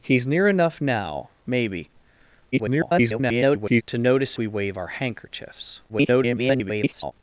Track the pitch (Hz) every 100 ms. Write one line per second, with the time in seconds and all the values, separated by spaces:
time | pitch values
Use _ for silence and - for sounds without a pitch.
0 | - 131 127 160 202 190 165 - 143 117
1 | 87 73 - _ - 123 117 92 73 _
2 | _ _ _ _ _ 131 110 139 170 175
3 | 117 110 127 117 135 143 104 120 - 120
4 | 123 131 135 - 110 104 98 95 85 -
5 | 131 110 - - - - - - _ 110
6 | 143 123 120 120 127 135 98 107 104 -
7 | 71 -